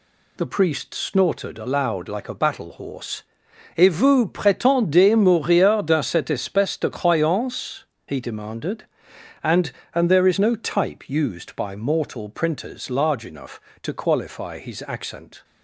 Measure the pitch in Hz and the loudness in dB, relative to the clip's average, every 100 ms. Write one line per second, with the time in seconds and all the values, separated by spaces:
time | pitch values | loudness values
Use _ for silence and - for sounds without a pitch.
0 | _ _ _ - 147 - 185 131 - - | _ _ _ -8 -4 0 0 0 -8 -10
1 | - 190 180 - 95 85 113 139 131 98 | -2 2 2 0 -8 -8 -4 -2 0 -2
2 | 90 104 - 104 156 - 85 - 85 82 | -4 -8 -8 -2 -2 -2 -12 -12 -12 -10
3 | - - _ _ _ _ - - 185 160 | -10 -12 _ _ _ _ -10 4 4 6
4 | 269 269 214 - 202 196 254 269 196 156 | 4 4 2 0 0 4 2 4 4 6
5 | 196 226 190 175 156 175 190 214 156 160 | 6 6 6 4 4 4 4 2 2 0
6 | - 165 147 139 - 196 196 - 151 - | 2 -2 0 -4 0 0 0 -2 -4 0
7 | 175 165 156 190 254 - - - _ _ | 2 2 2 0 -2 -8 -12 -16 _ _
8 | _ 139 123 107 107 113 151 220 - _ | _ -6 -4 -6 -8 -6 -6 -8 -12 _
9 | _ - - - 151 175 147 - _ 170 | _ -20 -20 -6 2 2 2 -8 _ 0
10 | 170 185 185 185 214 240 - 220 113 73 | 4 4 4 2 0 0 -2 -2 -2 -6
11 | - 147 139 87 - - 104 98 117 160 | -4 -2 -2 -4 -12 -6 -6 -4 -2 -2
12 | 147 123 104 - 165 147 80 80 - 123 | -2 -8 -10 -4 -4 -4 -10 -12 -6 -2
13 | 156 131 107 76 67 - _ _ - 139 | 0 -2 -6 -14 -16 -18 _ _ -10 -4
14 | - 147 98 - 92 82 - 107 - 120 | 0 0 -2 -8 -8 -8 -12 -12 -8 -8
15 | - 71 82 - _ _ | -8 -14 -18 -20 _ _